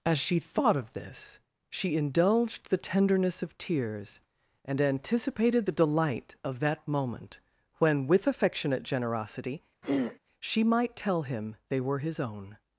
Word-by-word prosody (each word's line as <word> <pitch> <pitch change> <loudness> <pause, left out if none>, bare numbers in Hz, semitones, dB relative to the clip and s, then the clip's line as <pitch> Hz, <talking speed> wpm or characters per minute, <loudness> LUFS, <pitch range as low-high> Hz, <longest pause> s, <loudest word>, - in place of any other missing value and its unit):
As 165 -1 +3
she 145 +6 +2
thought - - +2
of 125 -6 -5
this, - - -10 0.3
she 175 -5 -1
indulged 185 - +2
the 190 - +4
tenderness 190 -1 +2
of 180 - -9
tears, 110 - -3 0.5
and 140 +1 -1
anticipated 225 - +2
the 185 - 0
delight 160 -1 +1
of 130 -2 -5
that 155 +1 0
moment, 140 -6 -4 0.4
when, 150 -5 +4
with 190 - +5
affectionate 180 - +1
generosity, 120 +2 -4 0.8
she 225 - +1
might 235 +1 +2
tell 185 -5 0
him 110 -6 -6
they 135 -1 0
were 135 +2 -1
his 160 +3 -4
own. 105 -7 -7
155 Hz, 140 wpm, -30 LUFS, 130-190 Hz, 0.8 s, with